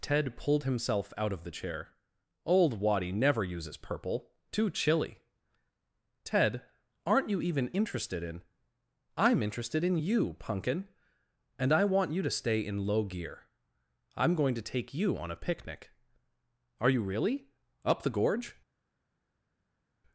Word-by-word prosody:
Ted 145 -4 +1
pulled 145 +3 +1
himself 115 -6 -1
out 105 -1 -1
of 90 -4 -6
the 85 - -9
chair. - - -7 0.5
"Old 170 - +4
Waddy 100 -3 +1
never 115 +3 +3
uses 85 -4 -6
purple, - - -6 0.2
too 215 -2 +1
chilly." 155 0 +1 1.0
"Ted, - - +2 0.4
aren't 270 - +4
you 200 -3 +1
even 145 -9 0
interested 120 - -2
in..." 85 0 -7 0.8
"I'm - - +5
interested 120 +9 -2
in 180 0 +3
you, 190 +9 +1
punkin. 125 - -3 0.7
And 130 +3 +3
I 180 - +6
want 190 -5 +2
you 190 - 0
to - - 0
stay 110 -2 +1
in 100 -1 -3
low 105 +1 +2
gear. 90 -4 -9 0.7
I'm 170 - +4
going 140 -6 +2
to 115 - -5
take 125 +4 -4
you 195 +5 +1
on 85 - -7
a 85 - -5
picnic." 80 - -6 0.9
"Are 125 +3 +5
you 125 -5 +2
really? 220 - -1 0.3
Up - - +2
the - - +1
Gorge?" 240 0 0
125 Hz, 145 wpm, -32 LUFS, 100-170 Hz, 1.0 s, I